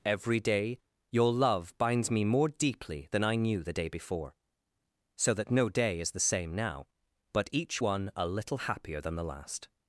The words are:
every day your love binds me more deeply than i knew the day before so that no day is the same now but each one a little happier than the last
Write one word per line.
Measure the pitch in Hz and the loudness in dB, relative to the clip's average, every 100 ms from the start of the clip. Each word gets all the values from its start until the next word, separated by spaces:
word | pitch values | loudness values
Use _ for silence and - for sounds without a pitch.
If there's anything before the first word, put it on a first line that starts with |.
every | 104 104 117 117 | 0 0 2 2
day | 110 101 110 123 _ _ _ | 2 2 0 -6 _ _ _
your | 117 120 | 4 4
love | 120 131 98 90 _ | 6 4 2 -2 _
binds | 117 120 117 | 2 2 2
me | 113 | 2
more | 104 127 156 | 4 4 2
deeply | - 151 110 - 73 71 | 0 -2 -2 -8 -10 -2
than | 104 | 0
i | 107 | 2
knew | 113 113 104 | 2 2 0
the | 82 | -2
day | 85 80 | -4 -4
before | 85 - 87 69 _ _ _ _ _ _ _ _ | -6 -6 -6 -6 _ _ _ _ _ _ _ _
so | - 131 | 0 2
that | 104 104 | 2 2
no | 123 113 | 2 4
day | 120 117 85 | 2 0 0
is | 85 | -4
the | - - | -2 0
same | 101 82 | 0 -2
now | 90 113 69 - _ _ _ _ | -4 -4 -6 -14 _ _ _ _
but | 107 101 | -2 0
each | 143 170 - | -4 -4 -2
one | 110 98 98 - | 0 0 -4 -2
a | 87 | -2
little | 98 - 139 - | -2 -4 -6 -4
happier | - - 76 | -6 -6 -6
than | 82 | -4
the | 82 85 | -4 -6
last | 69 - - - _ | -8 -12 -14 -14 _